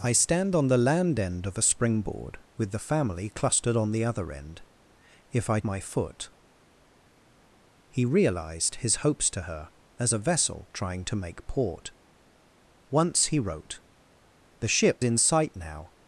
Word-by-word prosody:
I 120 -1 +1
stand 180 +9 +4
on 150 -5 +3
the 130 -1 +4
land 155 +6 +2
end 90 0 -4
of 100 +2 -6
a 115 - +6
springboard, 110 - -1 0.2
with 110 -4 -4
the 110 -2 -7
family 110 - -2
clustered 120 +3 +1
on 110 -2 0
the 110 +1 -1
other 105 -7 -4
end; 75 +3 -15 0.7
if 120 - -2
I 110 -1 +2
my 100 -4 -4
foot - - -6 1.6
He 125 - -2
realized 85 - +1
his 120 -1 +1
hopes 150 0 +3
to 100 - -8
her 80 -2 -12 0.3
as 120 -1 +3
a 110 -3 -2
vessel 140 - +1
trying 90 -2 -7
to - - -4
make 90 -5 -9
port; - - -5 1.0
once 160 +4 +4
he 155 - 0
wrote: 80 - -7 0.8
The - - -4
ship 125 - +3
in 115 -1 +2
sight 155 -2 +4
now... 80 -3 -14
110 Hz, 155 wpm, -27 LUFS, 90-130 Hz, 1.6 s, a